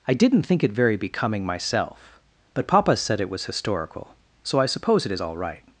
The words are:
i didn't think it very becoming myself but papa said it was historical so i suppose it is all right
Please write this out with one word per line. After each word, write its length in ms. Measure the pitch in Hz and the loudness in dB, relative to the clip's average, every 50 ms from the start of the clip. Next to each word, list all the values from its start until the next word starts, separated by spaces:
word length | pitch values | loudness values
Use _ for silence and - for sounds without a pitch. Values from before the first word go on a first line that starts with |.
| _ | _
i 60 | - 135 | 0 4
didn't 300 | 123 220 254 262 196 - | 4 4 6 6 4 4
think 200 | - 185 160 - | 2 2 2 2
it 80 | 120 | 0
very 260 | 101 120 123 117 107 | 2 2 2 2 2
becoming 480 | 92 104 92 - - 131 117 107 101 95 | 0 -4 -6 -4 -4 -2 -2 -2 -2 -4
myself 720 | 90 90 87 - - - 107 85 - - - - - - _ _ _ _ _ _ _ _ | -4 -4 -4 -4 -2 0 -2 -2 -2 -8 -20 -20 -20 -20 _ _ _ _ _ _ _ _
but 140 | 127 123 | -6 0
papa 300 | - 180 202 202 185 131 | 4 4 4 4 4 0
said 240 | - - - 110 98 | 0 0 -2 -2 -2
it 80 | 98 92 | -2 -4
was 160 | 95 92 - | -6 -8 -8
historical 720 | - - - - 113 101 85 80 - - - - - - _ _ _ _ _ _ | -8 -8 -6 -4 -4 -4 -4 -4 -8 -10 -16 -16 -16 -20 _ _ _ _ _ _
so 160 | - - 135 | -2 0 0
i 60 | 131 | 2
suppose 400 | 127 - - - - 226 185 - | 0 -2 -4 0 2 2 2 2
it 60 | - | -2
is 100 | 98 90 | -4 -4
all 160 | 92 82 82 | -4 -6 -6
right 260 | 85 90 82 76 - _ - _ _ | -6 -6 -8 -8 -12 _ -20 _ _